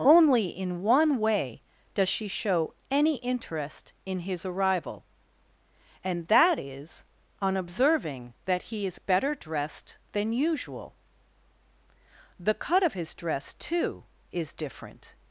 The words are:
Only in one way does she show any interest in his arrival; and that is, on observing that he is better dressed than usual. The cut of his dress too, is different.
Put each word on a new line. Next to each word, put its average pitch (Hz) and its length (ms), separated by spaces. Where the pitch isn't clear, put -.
Only 277 460
in 180 340
one 269 380
way 180 420
does 185 160
she - 180
show 180 460
any 294 280
interest 170 760
in 185 180
his 175 220
arrival; 180 640
and 175 240
that 285 280
is, 139 460
on 190 160
observing 175 760
that 180 260
he 208 140
is 185 120
better 247 380
dressed - 600
than 214 180
usual. 240 640
The 202 160
cut 359 260
of 339 140
his 175 220
dress 156 400
too, 202 500
is 165 220
different. - 600